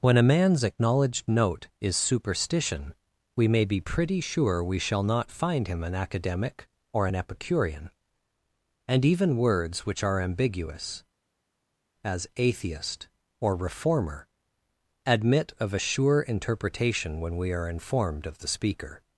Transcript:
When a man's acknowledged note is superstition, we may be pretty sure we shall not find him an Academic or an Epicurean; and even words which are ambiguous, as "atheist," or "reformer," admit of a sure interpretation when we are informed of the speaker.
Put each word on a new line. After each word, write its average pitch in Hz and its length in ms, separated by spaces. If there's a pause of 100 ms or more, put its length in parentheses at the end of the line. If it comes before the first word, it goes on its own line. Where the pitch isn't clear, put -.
When 123 160
a 120 60
man's 160 400
acknowledged 123 640
note 110 400 (120)
is 95 160
superstition, 98 1000 (400)
we 113 120
may 110 180
be 98 140
pretty 170 400
sure 101 460
we 92 160
shall 101 240
not 117 260
find 156 380
him 87 180
an 85 120
Academic 92 720 (260)
or 101 140
an 92 100
Epicurean; 87 760 (1000)
and 131 160
even 170 320
words 90 480
which 104 180
are 98 160
ambiguous, 90 840 (1000)
as 92 320
"atheist," 101 720 (320)
or 101 160
"reformer," 90 720 (760)
admit 123 540
of 104 140
a 98 80
sure 143 400
interpretation 107 1000
when 82 180
we 90 160
are 85 160
informed 85 560
of 80 140
the - 80
speaker. - 560 (140)